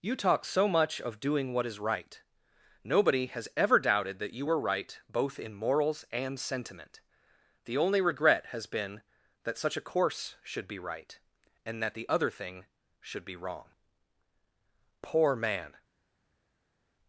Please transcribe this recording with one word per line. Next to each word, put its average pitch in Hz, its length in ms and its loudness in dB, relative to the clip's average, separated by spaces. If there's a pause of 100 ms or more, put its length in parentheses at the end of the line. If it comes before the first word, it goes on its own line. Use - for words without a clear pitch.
You 226 120 -2
talk 185 300 2
so 196 220 2
much 165 320 2
of 110 200 -6
doing 139 340 0
what 123 140 0
is 107 100 -8
right! 104 420 -2 (640)
Nobody 135 440 4
has 117 280 -8
ever 208 220 4
doubted 104 400 2
that 95 160 -6
you 131 140 -4
were 156 160 2
right 101 360 -2 (120)
both 131 320 -2
in 110 120 -8
morals 143 600 0
and 131 260 -4
sentiment. 110 640 -8 (640)
The 120 120 -4
only 190 240 4
regret 151 460 4
has 117 180 -6
been 104 360 -4 (420)
that 117 140 -2
such - 180 -2
a 147 60 -4
course - 600 -2
should 101 280 -8
be 101 100 -8
right, 85 400 -10 (460)
and 113 180 -4
that 110 140 -2
the 113 140 -8
other 156 200 2
thing 92 360 -10 (360)
should 92 240 -10
be 90 100 -10
wrong. 87 340 -8 (1300)
Poor 156 340 4
man! 101 420 -4 (1300)